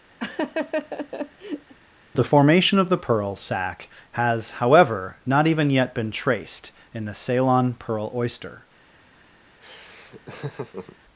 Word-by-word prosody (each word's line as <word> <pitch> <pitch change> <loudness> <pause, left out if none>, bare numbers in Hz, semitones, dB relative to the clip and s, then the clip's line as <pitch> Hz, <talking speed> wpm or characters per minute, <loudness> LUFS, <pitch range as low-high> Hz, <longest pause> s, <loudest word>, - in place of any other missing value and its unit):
The - - +3
formation 155 +7 +5
of 190 -1 +3
the 180 - +3
pearl 105 -8 -2
sac - - -3 0.2
has, 115 -2 -1
however, 120 - +4
not 140 +4 +3
even 155 -3 +2
yet 130 -2 +1
been 110 -3 -4
traced - - -3 0.2
in 115 -2 -8
the 105 - -9
Ceylon 125 +2 +1
pearl 110 -1 -6
oyster. 120 -1 -6
125 Hz, 95 wpm, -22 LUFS, 115-145 Hz, 0.2 s, formation